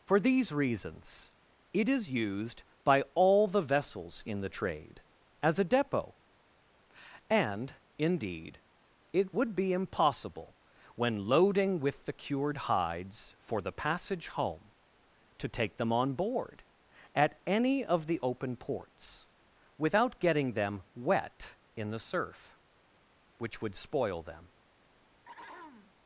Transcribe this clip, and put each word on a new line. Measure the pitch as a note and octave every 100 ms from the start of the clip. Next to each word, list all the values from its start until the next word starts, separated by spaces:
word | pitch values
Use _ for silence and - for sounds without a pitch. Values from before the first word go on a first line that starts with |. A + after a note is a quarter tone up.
For | - G3
these | A#3+ C4 A#3+
reasons, | D3 C3+ A2 E2+ D#2+ - - - _ _ _ _
it | F#3+ A3
is | C4+ F3+
used | B2+ G#2+ G2 A2+ - - _
by | - C#3 -
all | E3 F#3 G3+ G#3+
the | G3+
vessels | C#3 C#3 - G2+ E2+ -
in | - G2+
the | G2
trade, | - G2+ D#2 D#2+ - _ _ _ _
as | D3+ E3+
a |
depot; | F3+ B3+ C#4 A#2 - - _ _ _ _ _ _ _ - - - _
and, | A3 B2 G2+ C3+ - _ -
indeed, | D#3 F3+ G#2 E2 D#2+ - _ _ _ _ _
it | F3+ F#3+
would | F3+ A#3+ F#3
be | F#3+
impossible, | F#3 F#3+ - D#3 - G2+ D#2+ D#2+ _ _ _ -
when | - A#2+ G#2+
loading | G2+ C#3+ G3 G3 G3 F3+
with | C3+ -
the | -
cured | - - C#3 D3 C#3+ -
hides | G2+ E2+ E2+ F#2+ G2 - -
for | - A2
the | F2+
passage | - D3+ F3 - F#3 -
home, | - A2+ D#2+ - _ _ _ _ _ _ -
to | C3+
take | - A2 -
them | A#2
on | A#2 C3+
board | C3 G3 B3+ B2+ - _ _ _ - -
at | D3 D3+ -
any | - G#3 B3 C4+
of | - E3+ D3+
the | E3+
open | B2+ B2 B2+
ports, | A#2+ - G#2+ - - - - - _ _ _ _ -
without | D3+ G3+ A#3+ -
getting | F3 D3+ C3+
them | G#2+ G2+ G2+ -
wet | B2 B2+ F3+ A2+ _ - - _
in | - G#2
the | A2
surf, | - F3+ F2 - - - _ _ _ _ _ _ _ _
which | A#2 -
would | A2
spoil | F#2+ - D3 A2 F2
them. | E2 D#2+ F2 _ _ _ _ _ _ _ - - - D#4 D#4 A#3 F#3+ _